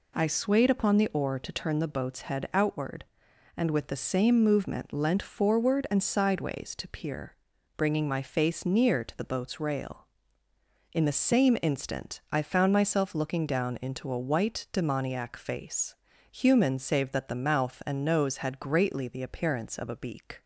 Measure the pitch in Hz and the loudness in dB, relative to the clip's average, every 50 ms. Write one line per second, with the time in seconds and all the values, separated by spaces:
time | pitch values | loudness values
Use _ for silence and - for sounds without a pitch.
0 | _ _ _ 165 160 156 - - - 202 202 220 247 254 254 262 - 208 208 208 | _ _ _ 0 0 0 0 -4 0 4 4 6 6 6 4 2 2 4 4 4
1 | 214 - - 151 139 135 135 131 - - - - - 165 151 151 160 151 - 135 | 4 4 2 0 0 0 -2 -4 -6 -8 -10 -4 -2 -2 0 0 -2 -2 -2 -4
2 | 127 131 - - - - 139 139 139 - - 190 208 208 - - 135 - - - | -4 -4 -6 -8 -8 -6 -4 -4 -4 -2 0 0 0 0 -2 -6 -8 -8 -10 -14
3 | - _ _ _ _ _ _ _ _ - _ - 170 160 151 151 143 - 151 - | -16 _ _ _ _ _ _ _ _ -16 _ -2 0 2 2 0 0 -2 -8 -6
4 | - - - 185 208 240 240 233 220 214 208 208 190 - - - - - - 143 | -4 -2 2 4 4 6 6 6 6 6 4 4 2 0 -6 -6 -6 -6 -4 -2
5 | 147 156 180 196 - - - - 208 208 220 226 226 254 269 277 - - 208 196 | 0 2 0 0 -2 -6 -4 0 0 2 2 2 2 2 0 0 -2 0 0 0
6 | - - - 208 196 196 196 180 - - - 50 - - - - - - - - | 0 0 0 0 2 2 0 -2 -4 -6 -6 -8 -10 -12 -12 -14 -12 -14 -14 -10
7 | - 151 135 71 - - _ _ _ _ _ _ _ _ _ - 156 151 151 156 | -8 -8 -6 -8 -10 -14 _ _ _ _ _ _ _ _ _ 0 0 2 2 2
8 | 151 147 135 135 135 - - 156 156 165 175 - - 175 185 226 254 247 165 123 | 0 0 0 -2 -4 -2 0 2 2 2 0 -2 -2 2 2 4 4 4 4 2
9 | 113 - - - 127 - 131 127 127 - - - 156 151 147 131 - - - - | -2 -6 -8 -10 -6 -4 -4 -4 -4 -6 -8 -4 -4 -2 -2 -4 -6 -8 -14 -16
10 | _ _ _ _ _ _ _ _ _ _ _ _ _ _ _ _ _ _ - 165 | _ _ _ _ _ _ _ _ _ _ _ _ _ _ _ _ _ _ 0 2
11 | 160 147 143 - - - 233 247 269 262 233 - - 147 139 - - - - 65 | 2 2 2 0 0 2 4 6 6 6 4 4 2 0 0 -2 -4 -8 -8 -8
12 | - - - - _ _ - 151 147 - - 180 185 190 196 202 208 - - 202 | -8 -10 -14 -16 _ _ -2 -2 -2 0 2 4 4 6 6 4 2 2 2 0
13 | 190 - - 151 156 - - 165 160 143 139 127 123 123 123 - - 131 131 - | -2 0 -2 -4 -2 -2 -2 -2 -2 0 -2 -2 -2 -2 -4 -4 -6 -6 -6 -6
14 | - 135 127 123 127 131 147 165 196 226 226 - - _ - 190 170 151 135 135 | -6 -4 -4 -4 -2 0 0 0 0 0 -4 -8 -12 _ -2 0 0 0 0 0
15 | 135 131 131 127 123 127 - - - - 123 123 - 147 - - - - - _ | -2 -2 -4 -6 -6 -8 -10 -10 -8 -8 -8 -8 -8 -8 -6 -6 -6 -8 -10 _
16 | _ _ _ _ _ _ _ - - 254 262 247 175 135 131 131 - - 160 139 | _ _ _ _ _ _ _ 0 4 4 6 6 4 4 0 -2 -2 0 0 0
17 | 135 131 - 135 - - 123 123 127 147 151 139 127 123 - - - - 139 139 | 0 0 -2 -4 -4 -4 -6 -4 0 0 2 0 0 -2 -4 -10 -6 -4 -4 -2
18 | 139 156 165 160 143 139 135 - - 131 131 - - 139 147 165 202 - - 139 | 0 2 2 2 2 0 -2 -4 -6 -6 -6 -6 -6 -2 0 2 2 0 -2 -4
19 | 131 120 - 127 127 - - - - 165 139 120 113 117 - - 123 117 117 - | -6 -6 -6 -8 -10 -10 -6 -4 -2 -2 -2 -2 -6 -8 -8 -8 -8 -8 -8 -8
20 | - 123 101 - _ _ - - _ | -8 -10 -10 -12 _ _ -20 -18 _